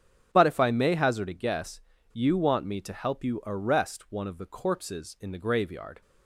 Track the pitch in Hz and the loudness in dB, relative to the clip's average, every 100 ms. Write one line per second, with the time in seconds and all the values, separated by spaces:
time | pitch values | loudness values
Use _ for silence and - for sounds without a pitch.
0 | _ _ _ 180 160 - 123 117 139 170 | _ _ _ 6 6 6 2 4 2 4
1 | 135 110 92 87 120 87 80 - _ _ | 2 0 -6 -4 -2 -2 -6 -14 _ _
2 | _ 117 127 185 156 123 80 101 95 95 | _ -2 0 2 2 2 0 -6 -6 -6
3 | 131 139 127 117 - 101 104 147 95 - | -6 -4 -4 -4 -4 -4 2 2 0 -8
4 | - 104 98 85 95 - - 175 - 90 | -10 -6 -6 -8 -14 -6 -4 -4 -6 -10
5 | 82 - 101 92 104 120 92 78 50 82 | -10 -12 -10 -6 0 0 0 -6 -14 -16
6 | _ _ | _ _